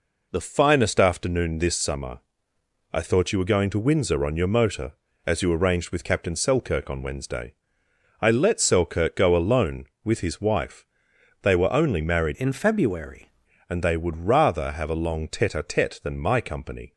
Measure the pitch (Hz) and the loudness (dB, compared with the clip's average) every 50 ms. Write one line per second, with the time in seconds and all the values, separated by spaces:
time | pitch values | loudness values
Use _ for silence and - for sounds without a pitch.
0 | _ _ _ _ _ _ - 90 - - - - 143 143 151 139 113 - - - | _ _ _ _ _ _ -6 -6 -6 -2 2 2 4 6 6 4 4 2 4 4
1 | 98 92 85 - - 90 87 85 85 82 80 80 87 85 - - - - 76 69 | 4 4 4 0 -4 -2 0 0 0 0 0 0 0 0 0 -2 -4 -4 -4 -6
2 | 67 62 60 - _ _ _ _ _ _ _ _ _ _ _ _ _ _ - 78 | -6 -10 -12 -14 _ _ _ _ _ _ _ _ _ _ _ _ _ _ -6 -6
3 | - - 101 92 90 - - 95 92 90 107 101 101 98 95 104 107 139 156 160 | -2 2 2 2 2 2 -2 -2 0 0 0 0 0 0 -2 -2 0 0 0 0
4 | 123 - 82 69 71 73 78 82 90 92 104 117 117 104 - - 67 64 - _ | 0 0 0 0 0 -2 0 -2 0 0 2 2 2 0 -2 -6 -10 -12 -14 _
5 | _ _ _ _ _ - 85 - 95 87 82 80 95 92 90 87 85 - - 85 | _ _ _ _ _ -4 -2 0 0 0 2 2 2 2 2 0 -2 -4 -8 -8
6 | - - 95 85 - 90 82 - - - 135 123 - - 82 69 - - 71 67 | -4 -4 -4 -4 -2 -6 -6 -2 0 0 0 0 0 -2 -4 -4 -2 -6 -8 -6
7 | 67 67 69 69 - - - 60 60 - _ _ _ _ _ _ _ _ _ _ | -6 -8 -8 -8 -10 -8 -8 -8 -8 -12 _ _ _ _ _ _ _ _ _ _
8 | _ _ _ _ - 113 113 123 160 220 226 - - - 113 92 85 - - 92 | _ _ _ _ 2 2 2 4 2 2 2 2 2 4 4 4 2 2 0 0
9 | 82 76 - - 101 90 87 85 85 98 123 131 104 76 69 65 67 _ _ _ | 0 0 2 2 4 4 4 4 4 2 2 2 2 0 -4 -8 -12 _ _ _
10 | _ 107 113 - - 82 - - 101 107 110 85 65 - - - _ _ _ _ | _ -4 -2 -2 -2 -6 -6 -2 -2 0 0 0 -2 -6 -12 -20 _ _ _ _
11 | _ _ _ _ _ _ _ _ - 101 95 87 87 - - 143 170 151 101 78 | _ _ _ _ _ _ _ _ 2 2 4 4 4 2 2 2 2 2 0 -2
12 | 76 82 87 85 82 78 71 - 131 135 131 - - 214 220 214 160 107 90 82 | 0 0 0 0 0 -2 -2 -2 -4 -4 -4 0 0 0 2 2 0 0 0 -4
13 | 73 67 - - - _ _ _ _ _ _ _ _ _ 90 90 87 85 85 82 | -10 -12 -16 -20 -20 _ _ _ _ _ _ _ _ _ -4 -2 0 0 0 0
14 | 82 87 78 80 85 95 123 151 156 123 87 80 69 67 71 82 78 76 80 82 | -2 -4 -6 -4 0 2 4 4 4 2 2 -2 -6 -6 -6 -6 -4 -4 -2 -2
15 | 82 82 80 80 78 78 - - - - - 78 73 - - - 107 - - - | -2 -2 -2 -4 -6 -6 -2 -2 -2 -2 -2 -6 -8 -2 -2 -2 -2 -2 -4 -10
16 | - 76 71 71 73 92 123 123 - - 78 71 69 - 62 60 60 - _ | -8 -8 -8 -4 -2 0 0 0 -2 -6 -10 -10 -10 -12 -12 -14 -14 -16 _